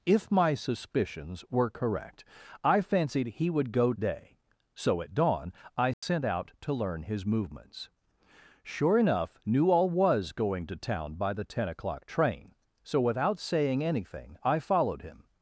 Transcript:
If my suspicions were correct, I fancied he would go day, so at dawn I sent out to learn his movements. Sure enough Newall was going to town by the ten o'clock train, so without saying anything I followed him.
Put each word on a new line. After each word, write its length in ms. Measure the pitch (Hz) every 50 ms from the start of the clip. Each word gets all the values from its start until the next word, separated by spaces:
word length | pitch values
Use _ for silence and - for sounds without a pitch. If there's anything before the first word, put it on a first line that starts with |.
| _
If 260 | - 196 220 - -
my 240 | 202 190 175 160 147
suspicions 880 | - - - 120 - - - - 139 101 - - 80 73 82 90 - - _
were 180 | - 123 123 113
correct, 560 | - - 127 117 101 87 95 - - - - _ - - - - - - -
I 180 | 139 175 208
fancied 460 | 185 - 202 185 160 135 - 139 127
he 240 | 120 - - 156 175
would 200 | 165 147 139 120
go 220 | 104 123 120 123 120 101
day, 380 | 107 101 78 - - - _ _ _ _ _ _ _ _
so 300 | _ - - 127 95 85
at 120 | 82 76 92
dawn 380 | 127 165 165 101 73 69 92 - - - - _
I 140 | - 123 127
sent 340 | - _ - - 175 160 135
out 280 | 110 90 87 - - - _
to 140 | - - 143
learn 280 | 123 107 95 85 82
his 220 | 80 92 107 104 90
movements. 640 | 104 110 110 104 82 - 58 57 - - - - - _ _ _ _ _ _ _ _ - - - - _ _
Sure 360 | _ - - - 143 165 202 233
enough 400 | 226 175 117 90 82 - _ - _
Newall 420 | 104 117 135 160 185 180 170 185 185
was 440 | 165 175 196 185 143 110 92 80
going 340 | - - 110 101 95 90 85
to 100 | 78 -
town 380 | 80 - - 104 85 78 76 76
by 180 | 82 101 98
the 120 | 104 101 101
ten 240 | _ - 123 110 90
o'clock 360 | 85 - - 95 78 71 -
train, 480 | - - - 160 127 85 67 52 - _ _ _ _ _ _
so 180 | _ - - 139
without 380 | 123 120 113 127 139 185 214 -
saying 440 | - - 180 156 147 135 131 131
anything 540 | 151 165 165 120 90 - - 73 62 73 76 -
I 160 | - 127 147 160
followed 420 | - - 196 175 143 110 82 69
him. 240 | - 80 - - - _ _ _